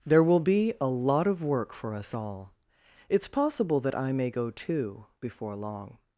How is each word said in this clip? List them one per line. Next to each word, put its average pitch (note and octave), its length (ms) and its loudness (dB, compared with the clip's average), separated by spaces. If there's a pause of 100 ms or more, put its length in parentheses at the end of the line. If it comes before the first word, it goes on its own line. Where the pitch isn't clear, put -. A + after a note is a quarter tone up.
There D#3+ 180 8
will E3+ 160 6
be G3+ 420 2
a C3+ 60 2
lot C3+ 400 2
of F#3 160 -2
work C#3 300 -2
for A2 200 -8
us G#2 200 -8
all. G2+ 400 -8 (540)
It's - 200 0
possible A#3+ 540 0
that C3 140 -2
I C3 160 -2
may B2+ 200 0
go, A#2 200 -4
too, A2 540 -6 (160)
before A2 340 -8
long. G#2 440 -10 (200)